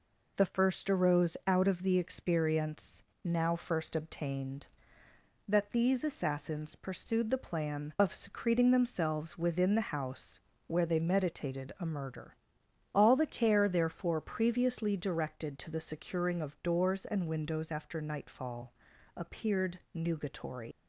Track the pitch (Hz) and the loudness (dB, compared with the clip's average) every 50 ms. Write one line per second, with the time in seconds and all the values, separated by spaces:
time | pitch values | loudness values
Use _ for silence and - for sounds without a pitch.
0 | _ _ _ _ _ _ _ - 196 - - - 190 190 185 - - - 196 180 | _ _ _ _ _ _ _ 2 2 2 4 2 2 2 2 -2 0 0 2 4
1 | 185 180 180 175 175 165 - - _ - 185 185 185 196 190 175 185 190 180 180 | 6 6 6 6 4 2 0 -4 _ 2 2 4 4 2 2 0 0 2 2 2
2 | 170 - - - _ 180 170 165 160 156 156 156 156 156 156 - - - - - | 0 -2 -8 -6 _ 0 2 2 2 2 2 0 0 -2 -6 -10 -14 -16 -16 -18
3 | - _ _ _ - 170 170 165 165 170 170 165 - - 170 160 156 - - 160 | -18 _ _ _ -4 -2 0 0 2 0 0 -2 -2 -2 -2 -2 -2 -2 -4 -6
4 | 156 - - - 156 139 139 135 135 135 135 139 - - _ _ _ _ - - | -4 -6 -8 -6 -4 -4 -2 -4 -4 -6 -8 -10 -12 -16 _ _ _ _ -20 -20
5 | - - - - _ _ _ _ _ - 202 208 202 - - 240 233 254 262 247 | -20 -20 -20 -20 _ _ _ _ _ 2 2 2 2 2 0 2 4 4 2 2
6 | - 302 - - - 156 147 151 - - 151 151 156 - - - - - 180 - | 0 -2 -2 0 -2 -2 -2 -2 -4 -4 -4 -2 0 -2 -2 -2 -4 -8 -8 -6
7 | - - 233 226 233 220 254 254 - - - 160 151 151 147 143 147 151 - - | -4 -2 0 0 2 0 -2 -4 -2 -4 -4 -2 -2 -2 -4 -4 -6 -4 2 2
8 | 202 175 - - - - - - - 233 233 226 247 247 254 254 247 240 - - | 0 2 0 -6 -8 -8 -10 -4 0 2 2 4 6 6 6 4 2 0 0 0
9 | 165 156 156 151 156 160 - - 165 170 165 170 180 190 208 220 208 - - 147 | 0 0 0 -2 -4 -6 -6 -2 -2 0 2 2 2 4 4 2 0 -2 -4 -4
10 | 135 127 127 - - - - - _ _ _ _ _ - 160 175 170 160 165 160 | -4 -4 -6 -10 -12 -16 -16 -18 _ _ _ _ _ -2 0 0 2 2 2 0
11 | 165 170 185 196 185 170 - - - 135 131 139 135 131 - - 175 165 156 147 | 2 2 2 2 2 0 -2 -4 -6 -4 -6 -6 -8 -10 -8 -6 -4 -4 -4 -4
12 | 139 131 123 135 120 - - _ _ _ _ _ _ _ _ _ _ _ - 196 | -6 -8 -10 -12 -16 -16 -20 _ _ _ _ _ _ _ _ _ _ _ 4 6
13 | 208 226 254 254 320 - - - 233 220 214 208 202 202 175 175 165 165 - - | 6 8 6 4 2 -2 0 0 2 4 6 4 4 4 4 2 0 0 -2 -2
14 | - 175 165 156 - - - - 220 240 220 240 247 254 240 - 220 208 202 180 | -2 0 0 0 -4 -6 -2 2 2 2 2 2 0 0 0 0 0 0 0 0
15 | - 196 170 165 160 151 - _ - 147 139 - - 165 156 160 - - 156 - | 0 -2 0 0 -2 -2 -4 _ -6 -6 -6 -8 -10 -6 -6 -6 -4 -4 -8 -8
16 | - - - 180 175 175 175 175 160 139 - _ - 175 170 175 185 185 190 190 | -8 -6 -2 0 0 0 0 -2 -4 -6 -8 _ -2 0 2 2 2 2 0 -2
17 | - - 202 196 180 160 160 156 156 147 160 156 160 - 160 151 - _ - 160 | -4 -4 -2 -2 -2 -2 -2 -2 -2 -2 -2 -4 -2 -4 -6 -6 -6 _ -8 -6
18 | 151 151 151 143 - - - - 135 127 120 120 123 - _ _ _ - - - | -4 -4 -6 -6 -8 -12 -10 -8 -6 -6 -6 -8 -10 -12 _ _ _ -20 -20 -20
19 | - - _ - 170 _ - - - 220 202 185 185 180 175 180 _ _ - 165 | -20 -18 _ -10 -10 _ -10 -4 -2 0 0 0 0 -2 -4 -10 _ _ -8 -4
20 | 165 170 165 151 - 139 - - - 139 131 127 113 120 - _ _ | -2 -2 -2 -2 -4 -8 -8 -10 -10 -8 -8 -8 -10 -12 -14 _ _